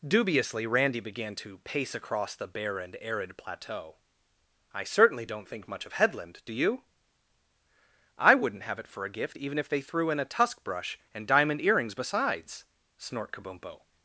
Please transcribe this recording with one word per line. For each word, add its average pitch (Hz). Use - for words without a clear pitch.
Dubiously 147
Randy 120
began 107
to 95
pace -
across 107
the 101
bare 101
and 90
arid 104
plateau. 90
"I 98
certainly 127
don't 107
think -
much 98
of -
Headland, 110
do 110
you?" 175
"I 185
wouldn't 107
have 104
it -
for -
a 101
gift, 110
even 139
if 147
they 143
threw 165
in 147
a 135
tusk -
brush 90
and 107
diamond 147
earrings 151
besides!" 202
snort -
Kabumpo. 90